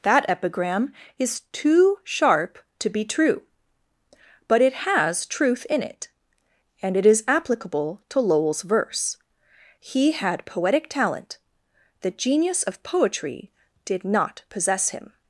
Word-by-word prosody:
That 280 0 +5
epigram 180 +7 -2 0.3
is 245 -2 -1
too 360 +6 +5
sharp - - +2 0.2
to 215 - -1
be 215 +1 -3
true, 315 +9 +1 1.0
but 225 +2 +5
it 260 0 +5
has 175 - +1
truth 250 -5 0
in 300 - +1
it, - - -10 0.7
and 190 0 -2
it 195 +2 +1
is 220 +1 +7
applicable 195 - -1
to 270 - +1
Lowell's 155 -8 +1
verse. 225 - -1 0.6
He 300 - +1
had 185 - -3
poetic 190 - 0
talent; 265 -3 -3 0.6
the 185 - -2
genius 310 - +1
of - - -7
poetry 360 - -2 0.3
did 185 -1 -4
not 205 +2 -1
possess 190 -1 +1
him. - - -14
220 Hz, 130 wpm, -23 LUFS, 185-290 Hz, 1.0 s, is